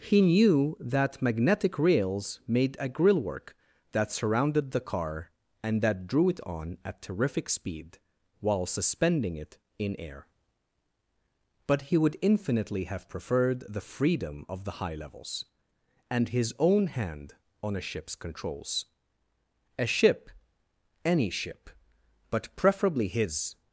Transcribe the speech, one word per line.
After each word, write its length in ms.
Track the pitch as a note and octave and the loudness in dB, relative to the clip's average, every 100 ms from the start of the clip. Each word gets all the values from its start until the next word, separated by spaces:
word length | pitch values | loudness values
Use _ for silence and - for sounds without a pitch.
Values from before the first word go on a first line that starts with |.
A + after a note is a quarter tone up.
He 180 | - G3+ | 4 6
knew 540 | F#3 F3 A3+ D3 D3 - | 6 6 6 6 2 -2
that 420 | B2 C#3 C#3 - | -2 0 0 0
magnetic 560 | B2 A2 C3 G3+ F#3 - | 0 2 2 4 0 2
rails 640 | E3 D3 F#2+ G2 G2+ - - | 2 4 2 -2 -6 -12 0
made 280 | A#2+ C3+ - | 2 2 -2
a 100 | C3 | -8
grillwork 640 | C3 F#3 F#3+ F#2+ C#2 - - _ _ _ | 2 4 4 0 -8 -12 -20 _ _ _
that 220 | A2 G#2+ | -2 -2
surrounded 580 | - A2 A2+ D3 D3+ C3+ | -2 0 2 2 0 -2
the 80 | B2+ | -6
car 520 | - F#2 D#2+ D#2 E2 _ _ _ | -4 -4 -2 -6 -10 _ _ _
and 200 | A2 A2 | -2 2
that 260 | A2 F#2+ F2+ | 2 0 0
drew 220 | C#3 F#3 | 2 2
it 100 | F3+ | 0
on 320 | - E2 D#2+ - | -8 -8 -8 -8
at 160 | - - | -12 -12
terrific 480 | - F#2+ C#3 - - | -10 -2 -2 -2 -4
speed 500 | - - D#2+ D#2 - _ _ _ _ | -6 -6 -8 -12 -20 _ _ _ _
while 260 | G#2 G2 | -2 -2
suspending 720 | F2+ - - - E3+ E3 G2+ | -2 -4 -6 0 0 2 -2
it 220 | D#2 D2+ - _ - | -6 -12 -18 _ -6
in 200 | G2+ G2 | -6 -4
air. 280 | E2 C#2 - _ _ _ _ _ _ _ _ _ _ _ _ _ - | -10 -14 -20 _ _ _ _ _ _ _ _ _ _ _ _ _ 0
But 240 | C#3+ - | 0 2
he 60 | E3+ | 2
would 180 | D#3 D#3 | 2 2
infinitely 640 | F#3+ G#3 - A#2 G2+ G2 | 2 2 2 -2 0 -4
have 240 | F2 F#2+ - | -4 -6 -8
preferred 560 | - - B2+ B2+ B2+ - | -12 0 2 2 0 -6
the 140 | G2+ | -10
freedom 640 | - - C#3+ F3 D#2+ D2 - | -10 0 0 2 -4 -8 -10
of 160 | F#2+ | -8
the 160 | G2 - | -8 -6
high 160 | F2+ | -6
levels, 480 | D#2 D2+ - - - - _ _ _ _ _ _ | -6 -10 -14 -12 -12 -12 _ _ _ _ _ _
and 200 | A#2+ A#2 | -2 0
his 260 | A#2+ A2+ - | 0 -2 2
own 280 | E3 G3+ F#3 | 2 4 2
hand 460 | C3 F#2+ D2+ C#2+ - _ _ | -2 -6 -8 -14 -20 _ _
on 140 | G#2 | -6
a 60 | G2 | -4
ship's 340 | - D#2+ - | -6 -10 -10
controls. 680 | - E2+ D#2+ F2+ C#2+ - - - _ _ _ _ _ _ _ _ - | -12 -10 -8 -8 -8 -8 -8 -8 _ _ _ _ _ _ _ _ -4
A 80 | |
ship! 460 | A#2+ - G#3+ - - - _ _ _ _ _ _ | -2 4 4 4 -8 -20 _ _ _ _ _ _
any 260 | E3 F3 G2+ | 0 2 2
ship! 400 | - - - - - _ _ _ _ _ | -2 -10 -12 -20 -20 _ _ _ _ _
but 240 | A2+ - | -4 -4
preferably 540 | - F#3+ F#3+ G3 C#3+ G2 | 2 2 4 0 0 -2
his 480 | A2 G2+ D#2 - - _ | 0 -2 -2 -10 -14 _